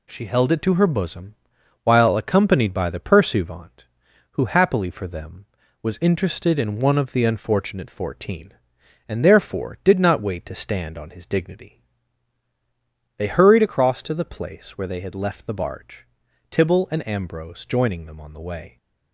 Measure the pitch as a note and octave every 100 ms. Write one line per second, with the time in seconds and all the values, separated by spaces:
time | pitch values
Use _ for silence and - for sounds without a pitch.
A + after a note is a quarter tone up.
0 | _ - G#2+ B2 B2+ D#3+ F#3+ F3+ G3+ B2
1 | F2 F#2 F#2+ _ _ _ _ _ - A#2
2 | A#2 G2 - F#3+ G#3 D#3 G#2+ F#2+ F2 F2
3 | - G3+ - A2 F2 E2+ D#2+ _ _ _
4 | _ _ _ - A2 F3 F#3 A#2 F#2 -
5 | F2+ E2+ D#2+ F2+ G2+ _ _ _ A2+ G#2+
6 | F3 E3+ F#3 - E3+ D3+ G#2+ G#2 C3+ C#3+
7 | C3 B2+ A2+ A2 - G#2 - G2 F2 -
8 | E2+ - - E2 - _ _ _ _ _
9 | - A2 D#3 G#3 - E2+ A#1 - - F#3+
10 | F3+ D3+ G2+ F2 - - - G2+ D#2+ D#2+
11 | D#2+ F2 - G2 F2 F2 - _ _ _
12 | _ _ _ _ _ _ _ _ _ _
13 | _ _ G#2 - F#3+ A3+ G#3+ - B2+ B2+
14 | - D#3+ E3+ - E2+ E2+ - - F#2 F2+
15 | F#2 F#2+ G2+ - - G2+ D2 C2+ - -
16 | _ _ _ _ _ - D#3+ F3+ F#3 D#3+
17 | A2 G2+ F2+ E2 E2 F2 - B2 B2 E2+
18 | D#2+ D#2 D2+ D#2 E2+ D#2 - _ _ _
19 | _